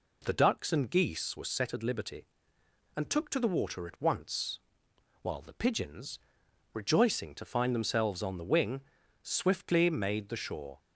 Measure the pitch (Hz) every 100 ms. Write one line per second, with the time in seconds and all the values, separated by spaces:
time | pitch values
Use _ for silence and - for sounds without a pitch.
0 | _ _ - - 156 - - 151 123 185
1 | 147 80 - - 73 - 127 120 113 113
2 | - 76 - _ _ _ _ _ _ -
3 | 151 294 311 262 226 170 98 - 85 -
4 | 156 107 80 - - - _ _ _ _
5 | _ _ - 73 71 - 254 226 76 80
6 | 143 - _ _ _ _ _ 113 101 165
7 | 240 - 78 73 - 120 123 120 107 113
8 | 110 90 101 90 85 165 107 135 - _
9 | _ _ - - 185 196 - 170 175 147
10 | 98 107 101 113 - 80 71 67 _